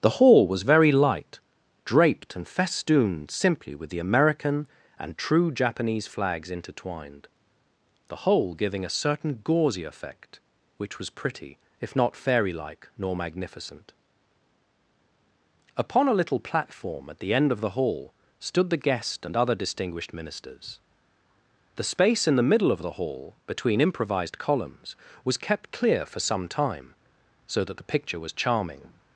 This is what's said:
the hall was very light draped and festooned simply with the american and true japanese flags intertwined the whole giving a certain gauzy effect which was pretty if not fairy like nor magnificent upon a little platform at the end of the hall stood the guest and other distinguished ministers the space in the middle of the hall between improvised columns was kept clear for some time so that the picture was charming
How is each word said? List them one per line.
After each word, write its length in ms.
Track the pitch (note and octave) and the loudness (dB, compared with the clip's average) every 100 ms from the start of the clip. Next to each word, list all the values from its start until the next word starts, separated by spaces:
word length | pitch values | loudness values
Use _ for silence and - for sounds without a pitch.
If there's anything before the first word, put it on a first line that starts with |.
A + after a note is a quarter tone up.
the 160 | A2 - | 2 8
hall 300 | C4 F3+ F2+ | 10 10 8
was 160 | F#2+ | 0
very 280 | G#2 D#3 D#3 | 4 6 6
light 480 | C3+ C#3+ E2+ - - _ _ _ _ | 6 4 0 -6 -20 _ _ _ _
draped 500 | - B2+ E3 - - | 2 4 4 2 -8
and 120 | F2+ E2+ | -10 -6
festooned 800 | - F3+ - - D3+ G#2+ E2 D2 | -2 -2 -4 2 4 4 0 -8
simply 460 | - F#3 E3 - | 0 0 0 -6
with 160 | D2 D#2 | -12 -8
the 80 | E2+ | -6
american 680 | F2+ A#2+ D3+ D3 C#3+ D3 D3 _ _ _ | 2 4 4 2 -2 -2 -4 _ _ _
and 180 | D2+ E2+ | -12 -8
true 340 | - D#3+ F3 | 0 2 2
japanese 560 | C3 B2 - A2+ A2 - | 0 -2 0 -2 -2 -6
flags 420 | - G2 E2+ E2+ | -4 -2 -2 -6
intertwined 760 | F2+ F2 - F#2+ E2 D2 C#2+ - _ _ _ _ _ _ _ _ | -8 -10 -12 -10 -10 -12 -16 -20 _ _ _ _ _ _ _ _
the 200 | - F#3 | -2 2
whole 280 | G3 G2 | 4 2
giving 280 | D#2+ G2+ G2 | -2 -2 -2
a 120 | F#2 | -4
certain 440 | - D3 D3 D#3+ A#2+ | -2 -2 -2 -4 -6
gauzy 400 | B2+ E3 D#3 F#2 | 0 2 2 0
effect 560 | D2+ - C#2+ - - - _ _ _ _ | -10 -10 -14 -14 -20 -20 _ _ _ _
which 200 | G#2 - | -10 -8
was 120 | F#2+ | -12
pretty 500 | - C3+ - C#2+ C#2 _ _ | -6 -6 -6 -18 -18 _ _
if 160 | A#2+ | -4
not 200 | C3 B2 | 2 2
fairy 380 | - - B2 G2+ | 0 2 2 2
like 340 | E2 D2+ D#2+ - - | -2 -10 -14 -20 -6
nor 180 | F#2+ | -4
magnificent 760 | F2+ E2+ E2 F2+ - - C#2 - _ _ _ _ _ _ _ _ _ _ _ _ _ _ _ _ _ _ - | -4 -4 -6 -10 -12 -16 -18 -20 _ _ _ _ _ _ _ _ _ _ _ _ _ _ _ _ _ _ -6
upon 300 | - A#3+ C#4+ | 0 2 2
a 60 | |
little 260 | G3+ E3 B2+ | 2 0 -2
platform 680 | - D#3+ - - F#2+ D2+ C#2 | -2 -4 -4 -10 -8 -8 -12
at 100 | D2+ | -8
the 140 | F#2 | 0
end 180 | A#2+ D3 | 2 2
of 100 | A2 | 0
the 100 | G#2+ | -2
hall 420 | G#2+ B2+ D2+ B1+ _ _ _ | 0 -2 -2 -10 _ _ _
stood 320 | - - F#3 | -2 -2 0
the 60 | E3 | 0
guest 460 | C#3+ B2 - - | 0 -2 -4 -10
and 140 | - A2+ | -4 0
other 180 | B2 | 0
distinguished 580 | G#2 F#2+ - F#2 E2+ - | 0 -4 -4 -6 -6 -10
ministers 680 | E2 D#2+ - C2+ C2 - - _ _ _ _ _ _ _ _ _ | -10 -12 -14 -16 -16 -18 -20 _ _ _ _ _ _ _ _ _
the 80 | - | -8
space 440 | G#2 - G3 A#3 - | -6 2 2 4 2
in 80 | |
the 80 | C3 | 4
middle 280 | B2 A3 F3+ | 4 4 4
of 100 | F2+ | 2
the 160 | E2 - | -4 -4
hall 380 | E2+ C2 C2+ _ - | -6 -6 -12 _ -10
between 320 | F#2+ B2 G#2+ | -4 0 2
improvised 600 | E3 - G#2 F#2+ E2+ - | 2 0 -2 -2 -4 -6
columns 560 | - C#3 D#2 - - - - - | -2 -2 -2 -12 -20 -20 -20 -8
was 140 | C3 B2+ | -4 -4
kept 340 | - G#3 - | -2 -4 -4
clear 340 | - A#3+ A#2 | -2 0 0
for 140 | - G2 | -2 -6
some 280 | - G#2 F2 | -4 -4 -4
time 480 | - C#3+ D2+ B1+ _ _ _ _ _ - | -2 -2 -4 -12 _ _ _ _ _ -6
so 160 | A2 | -4
that 140 | F#2+ F#2+ | -4 -8
the 60 | |
picture 360 | - D3+ - E2+ | -4 -4 -4 -8
was 140 | D#2+ | -8
charming 600 | - B2+ A#2 F2 C#2 - _ _ | -6 -2 0 -2 -10 -20 _ _